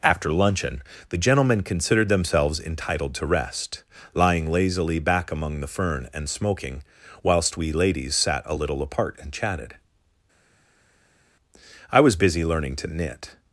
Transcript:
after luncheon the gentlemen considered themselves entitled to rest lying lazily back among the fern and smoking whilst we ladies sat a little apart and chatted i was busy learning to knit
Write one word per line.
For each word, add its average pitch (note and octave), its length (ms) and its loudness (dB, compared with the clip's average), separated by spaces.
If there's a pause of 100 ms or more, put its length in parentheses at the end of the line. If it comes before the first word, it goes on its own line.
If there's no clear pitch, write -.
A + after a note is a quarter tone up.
after F2 300 2
luncheon E2+ 480 0 (280)
the - 80 -4
gentlemen B2 440 4
considered G2+ 480 0
themselves D#2+ 500 2
entitled D2+ 560 -6
to - 100 -6
rest - 580 -4 (320)
lying E2+ 340 2
lazily F2 480 0
back F2 340 -2
among D2+ 300 -6
the C#2 60 -8
fern D2 440 -6
and D2+ 160 -8
smoking C#2+ 560 -6 (380)
whilst F2 360 2
we D#2+ 160 -2
ladies D#2 420 0
sat - 320 0
a D#2 80 -4
little D2 300 -4
apart D2+ 360 -4
and C#2+ 140 -12
chatted F#2 440 -6 (2250)
i B2+ 80 8
was C3+ 160 8
busy E2+ 300 2
learning D2+ 320 0
to - 100 -8
knit E2 480 -8 (160)